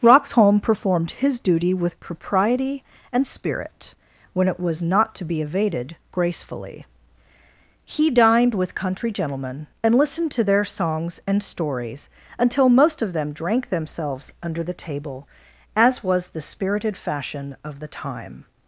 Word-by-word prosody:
Roxholm 235 -5 +7
performed 190 -6 0
his 275 -2 0
duty 180 -2 +2
with 175 -2 -3
propriety 245 +10 -1 0.3
and 260 +2 +2
spirit - - -4 0.4
when 185 0 +2
it 180 -1 -2
was 170 -2 -2
not 205 +6 +2
to 180 - -4
be 160 -1 -3
evaded 165 -3 -2 0.2
gracefully. 175 -1 -4 1.0
He 310 0 +1
dined 240 -2 +5
with 185 -2 -2
country 190 +5 -3
gentlemen, 140 -6 -5 0.2
and 225 +1 +4
listened 300 +4 +2
to 235 - +1
their 200 0 +3
songs 170 -4 -2
and 200 +1 +1
stories 135 - -4 0.3
until 245 +2 +4
most 290 +5 +5
of 205 -6 -2
them 150 -2 -3
drank 205 - -2
themselves 155 -5 -4
under 170 0 -4
the 180 +2 -6
table, 145 -4 -7 0.5
as 235 +3 +5
was 180 -1 0
the 160 - -8
spirited 205 +6 -2
fashion 140 -1 -6
of 150 -2 -10
the 150 - -9
time. - - -10
185 Hz, 145 wpm, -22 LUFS, 160-230 Hz, 1.0 s, Roxholm